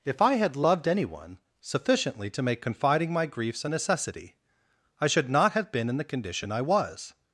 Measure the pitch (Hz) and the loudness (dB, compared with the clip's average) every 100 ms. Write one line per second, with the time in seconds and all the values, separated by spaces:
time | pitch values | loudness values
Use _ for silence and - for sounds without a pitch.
0 | 143 127 233 262 202 139 160 180 165 202 | -6 2 4 4 0 2 2 4 2 0
1 | 117 78 82 95 _ _ - - - 262 | -2 -6 -16 -18 _ _ -4 -2 2 2
2 | - 110 104 - 127 120 127 107 139 151 | 2 -4 -6 -2 -2 0 -4 0 2 2
3 | 165 170 160 117 113 - 147 156 - 175 | 2 -2 -2 -2 -4 -4 -4 -4 0 -2
4 | - 85 87 _ _ _ _ _ _ _ | -2 -10 -16 _ _ _ _ _ _ _
5 | 151 170 131 143 202 220 190 120 117 131 | 2 2 2 4 4 2 -2 -2 -2 -2
6 | 151 135 98 85 101 110 135 202 95 80 | -4 -6 -6 -8 -4 -4 0 0 0 -8
7 | - _ _ | -18 _ _